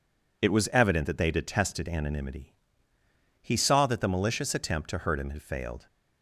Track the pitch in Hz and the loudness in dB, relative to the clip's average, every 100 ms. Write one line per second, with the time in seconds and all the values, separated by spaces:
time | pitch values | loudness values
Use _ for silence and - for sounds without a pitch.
0 | _ _ _ _ 104 107 95 127 107 82 | _ _ _ _ 2 4 4 4 4 4
1 | 73 80 80 78 - - 95 - 82 82 | 0 0 0 0 -2 -2 -2 -4 -4 -4
2 | 73 73 67 69 69 _ _ _ _ _ | -2 -4 -6 -10 -16 _ _ _ _ _
3 | _ _ _ _ - 117 - 143 139 113 | _ _ _ _ -4 0 4 4 4 2
4 | 101 92 104 - 139 - - 80 - 90 | 0 2 0 -2 -4 -4 -2 -4 -2 -6
5 | - 73 69 73 - 67 60 60 - _ | -2 -2 -4 -8 -8 -6 -6 -10 -16 _
6 | _ _ | _ _